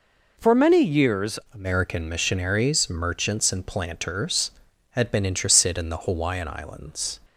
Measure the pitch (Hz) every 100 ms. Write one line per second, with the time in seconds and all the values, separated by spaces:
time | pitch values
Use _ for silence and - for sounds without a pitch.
0 | _ _ _ _ 226 240 302 349 220 147
1 | 131 101 104 - - 104 92 92 90 87
2 | 80 85 - 95 90 101 127 156 - 85
3 | 87 85 - 104 - 92 - 104 85 82
4 | - 90 165 - - - _ _ _ -
5 | 117 110 98 92 - - 92 87 82 82
6 | - 85 82 90 78 - 76 - - -
7 | - - _